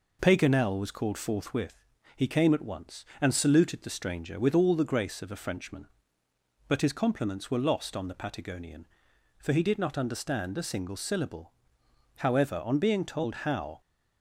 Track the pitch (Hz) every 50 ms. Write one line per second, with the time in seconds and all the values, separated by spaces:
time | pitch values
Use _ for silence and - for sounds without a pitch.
0 | _ _ _ _ - 185 190 180 160 139 131 131 120 101 95 98 101 - - -
1 | 120 107 101 - - - 110 101 - - - 120 95 - - _ _ _ _ _
2 | _ - - - 135 - - 156 165 165 151 147 - 113 90 78 80 - - -
3 | - - - - 147 135 123 - - 147 143 156 175 - - - - - - -
4 | - 95 90 85 82 87 87 92 113 139 156 170 180 180 175 156 151 - 139 120
5 | 101 90 - - - 95 101 - - - 90 90 - - - 80 78 _ _ _
6 | _ _ _ _ _ _ _ _ _ _ _ _ _ _ 147 - - 143 - -
7 | 220 233 214 - 120 101 95 98 - - 135 120 127 151 135 - - - - 104
8 | 95 90 90 - - 101 - - 87 - 90 90 87 80 78 80 85 _ _ _
9 | _ _ _ _ _ _ _ _ - - 139 160 170 202 214 208 190 143 - 143
10 | 127 117 120 - - - 143 113 90 90 98 170 165 - - 101 92 90 98 -
11 | - - 208 190 143 - - 82 82 - _ _ _ _ _ _ _ _ _ _
12 | _ _ _ - - 131 123 135 143 - 92 85 - 110 131 147 175 220 214 196
13 | 170 - - 151 165 113 107 - - 151 143 104 76 76 80 - _ _ _ _
14 | _ _ _ _